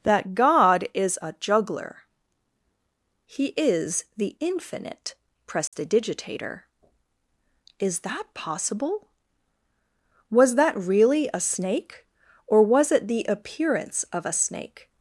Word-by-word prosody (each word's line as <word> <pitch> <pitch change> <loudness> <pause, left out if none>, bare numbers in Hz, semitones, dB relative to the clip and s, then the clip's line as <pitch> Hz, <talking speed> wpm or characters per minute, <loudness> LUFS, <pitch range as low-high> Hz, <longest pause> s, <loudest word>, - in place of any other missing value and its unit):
That 200 -3 +2
God 235 - +5
is 190 -1 -1
a 160 -1 -10
juggler 205 +4 -1 1.3
he 275 0 -3
is 170 - 0
the 205 -2 -4
infinite 345 +2 -7 0.3
prestidigitator. 440 +2 -3 1.2
Is 185 -3 -1
that 415 - -7
possible? 285 - -4 1.2
Was 250 +2 +6
that 300 -2 +4
really 220 +10 +3
a - - -3
snake, 255 - -3 0.4
or 215 0 +7
was 265 +7 +4
it 215 - +2
the 230 -1 -2
appearance 210 +10 -2
of - - -6
a - - -4
snake? - - -2
225 Hz, 105 wpm, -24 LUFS, 195-300 Hz, 1.3 s, or